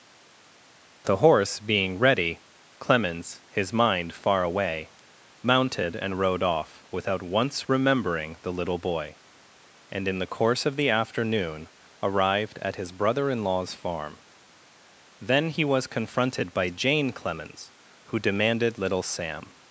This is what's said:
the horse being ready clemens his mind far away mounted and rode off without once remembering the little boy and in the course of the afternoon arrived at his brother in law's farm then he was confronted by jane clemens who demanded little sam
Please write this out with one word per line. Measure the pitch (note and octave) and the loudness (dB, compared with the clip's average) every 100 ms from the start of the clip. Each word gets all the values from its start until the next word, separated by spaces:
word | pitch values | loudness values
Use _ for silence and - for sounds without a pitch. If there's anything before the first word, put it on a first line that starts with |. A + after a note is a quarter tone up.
| - - - - - - - - - - - | -20 -20 -20 -20 -20 -20 -20 -20 -20 -6 0
the | F#2+ | 6
horse | D#3 B2 G2 - | 8 8 4 -2
being | G#2 G#2 F#2+ F#2 | 0 0 0 2
ready | B2+ B2 E2+ E2 - - - - | 4 4 0 -4 -14 -20 -20 -10
clemens | - B2 F#2+ E2+ E2+ - - | 2 4 4 -4 -10 -16 -6
his | - F#2+ | -4 -2
mind | A2+ A#2 F#2 E2+ | 2 2 2 -4
far | - G#2+ G2 | -4 0 2
away | F2+ F#2 F#2+ D#2+ D#2 - - - - - | 2 0 -2 -4 -8 -20 -20 -20 -20 -6
mounted | A#2 B2+ C3 - F2 G#2+ | 2 2 2 -2 -4 -4
and | G2 F#2+ | -6 0
rode | F#2+ F2+ | 0 2
off | F#2 D#2+ D2+ - - | 0 0 -4 -16 -10
without | F#2 G2 F#2 | -6 -4 -4
once | F#2 G2+ C3+ - - | 0 0 0 -4 -2
remembering | C3 C3+ C3+ F#2+ E2 D#2 D#2+ | 0 2 0 0 -4 -4 -8
the | F#2+ | -6
little | F2+ F2 F2+ | -4 -2 -2
boy | F#2 E2 D2 - - - - - - - - | -2 -4 -6 -12 -20 -20 -20 -20 -20 -20 -10
and | G2 F#2+ | -4 -2
in | F#2+ | -2
the | F#2 | -4
course | - A2+ B2 | 0 2 2
of | D3+ C#3 | -2 0
the | C#3 | 2
afternoon | A2 A2+ - A2+ A2 E2+ D#2 E2 - - - | 2 0 -2 -2 0 -2 -6 -12 -18 -20 -4
arrived | G2+ G2 F#2+ G2+ G#2+ - | -2 2 2 2 -2 -6
at | G2 - | -6 -6
his | F2+ | -10
brother | F#2 G#2 B2+ C#3 | 0 0 2 -2
in | A#2+ | -2
law's | G2 F#2 F2+ | 0 -2 -2
farm | - F#2 E2 D2+ - - - - - - - - - - - | -6 -6 -6 -8 -12 -20 -20 -20 -20 -20 -20 -20 -20 -20 -14
then | G2+ C3+ D#3+ | 0 2 2
he | D3+ D3 | -2 2
was | C3 B2+ | 0 0
confronted | B2+ A2 - B2+ B2 F#2 | -6 -2 0 0 0 -4
by | G2 F#2 | -2 -2
jane | F2 B2+ D3+ C#3 | 0 0 2 0
clemens | - F#2+ D#2+ D#2 - - - - - | -4 -6 -6 -10 -16 -20 -20 -20 -20
who | - A2+ | -6 -2
demanded | G#2 G2+ A2 A#2 A#2 A2 | 0 2 2 2 0 0
little | F#2+ F#2 | -2 -2
sam | - - E2 D#2 - - - | -2 -6 -6 -8 -12 -20 -20